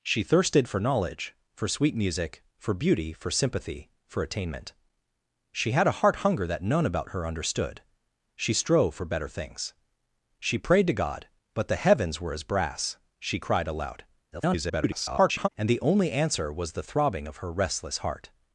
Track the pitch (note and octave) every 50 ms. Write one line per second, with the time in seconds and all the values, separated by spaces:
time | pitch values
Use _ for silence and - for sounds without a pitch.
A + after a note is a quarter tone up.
0 | _ - - A2 G2+ - D#3 F3 F3+ - - D3+ B2 - - G2 G2+ B2+ C#3+ A2+
1 | F2+ D2 C#2+ - - - _ _ _ _ _ - A2+ G2 - - C#3 D3+ - A2+
2 | G#2 F#2 E2 F2+ E2+ D#2 - - _ _ _ _ - - G2+ F2+ C3 F#3 F3+ -
3 | D#2+ D#2+ D#2 - - F2 - - C#3+ B2+ - F#2+ - - C#2+ C#2 C#2+ _ _ _
4 | _ _ - G2+ E2 D#2 - G#2 F#2 E2+ D2 B1+ - - - _ _ _ _ _
5 | _ _ _ _ _ _ _ _ _ _ - - - A#2 A#2+ D#3+ G3 E3 A#2 -
6 | - G#2 - - - G3+ F#3+ A#2 F#2 E2 E2+ D#2 F2 G#2 C3+ E3+ D#3+ G#2 E2+ E2
7 | - - - F#2+ E2 E2 D#2+ D#2+ D2+ - - - F#2 B1+ - - _ _ _ _
8 | _ _ _ _ _ _ _ - - - A2 - - - E3 D#3+ A#2+ E2 - -
9 | F#2 D#2+ E2+ D#2 D#2 - - G2+ D#2 C2 A1+ - - - _ _ _ _ _ _
10 | _ _ _ _ _ _ _ _ - - A#2 A2 - - E3+ G3+ G3 F3 B2+ G2+
11 | E2+ D2 C2+ - - _ _ _ _ _ _ A2+ G#2+ - G2 E2+ - F3 G3+ C3
12 | F#2+ E2 D2+ - F2 E2 C#2+ D#2 - - G2+ G2 F2 D2 - - - - - _
13 | _ _ _ _ - - - F2+ - - A2 F2+ E2 E2 D#2 D#2 D2 B1+ A#1 -
14 | - _ _ _ _ _ - - - F3 F#3 E2 - E2+ E2+ D#2+ - - - -
15 | - - - - F#3+ F3+ - - - G3 _ - G#2+ G#2+ A#2+ A#2 - C#3 F#3+ G#3
16 | F#3+ D#3+ - C3+ D#3 D#3 - - D#2+ D2 D2 E2+ F2 D#2 - - E2+ - - D3
17 | D3 C#3 F#2+ D#2 C#2+ D2+ D#2 - - F2 E2 F#2 G2 F2+ - - - D2+ - -
18 | - F2 C2+ - - - _ _ _ _